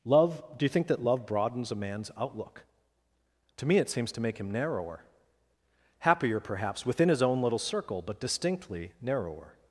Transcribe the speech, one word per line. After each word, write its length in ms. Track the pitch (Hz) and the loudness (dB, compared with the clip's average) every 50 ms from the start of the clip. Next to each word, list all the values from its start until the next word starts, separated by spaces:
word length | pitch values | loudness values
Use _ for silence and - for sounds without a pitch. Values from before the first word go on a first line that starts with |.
| _ | _
Love 400 | 117 135 151 165 170 165 - - - - | 6 8 8 8 6 2 -8 -14 -16 -2
do 80 | - 147 | 0 0
you 40 | 135 | 2
think 180 | - 180 160 | 2 0 2
that 160 | - 147 120 120 | 2 0 2 2
love 220 | 117 123 131 113 | 2 2 2 0
broadens 460 | - 107 104 104 117 120 123 120 - | -2 0 0 0 0 -2 -4 -6 -4
a 40 | 113 | -4
man's 360 | 101 101 101 101 107 107 - - | -4 -4 -4 -4 -6 -8 -10 -6
outlook? 480 | - 117 - - 107 - - _ - - _ _ _ _ _ _ _ _ _ _ _ _ _ _ _ _ _ _ | -6 -6 -6 -4 -10 -10 -10 _ -20 -20 _ _ _ _ _ _ _ _ _ _ _ _ _ _ _ _ _ _
To 80 | - 131 | -6 0
me 120 | 143 185 | 4 4
it 120 | 202 147 - | 4 4 2
seems 220 | - 127 117 110 - | -2 -4 -4 -4 -4
to 80 | 117 | -2
make 180 | 113 113 110 - | -2 -2 -2 -4
him 120 | 101 98 | -6 -6
narrower 540 | 101 117 139 165 147 95 87 85 82 - - _ _ _ _ _ _ _ _ _ _ _ _ _ _ _ _ _ _ _ | -4 -4 -2 -2 -4 -4 -6 -6 -10 -12 -16 _ _ _ _ _ _ _ _ _ _ _ _ _ _ _ _ _ _ _
happier, 380 | - 165 170 170 139 120 107 104 | 2 2 4 4 2 0 0 -2
perhaps, 440 | - - 104 92 107 101 104 - - | -2 -4 -6 -4 -4 -4 -6 -4 -4
within 260 | 123 123 - 165 165 | -2 2 4 4 4
his 120 | 160 120 | 6 4
own 200 | 131 127 127 127 | 4 2 4 2
little 180 | 123 120 117 107 | 2 2 0 0
circle 420 | - - - 208 - - 104 92 | -2 -2 -4 -4 -4 -4 -6 -6
but 180 | 85 - 104 - | -4 -8 -8 -6
distinctly 720 | 131 120 - - - 175 185 185 - - 98 85 85 90 - _ | -4 -6 -4 -2 -2 -2 -2 -2 -6 -8 -8 -8 -8 -10 -12 _
narrower. 540 | 120 123 139 131 95 85 78 78 - - - _ _ _ | -4 -2 -2 -2 -2 -4 -8 -10 -14 -18 -20 _ _ _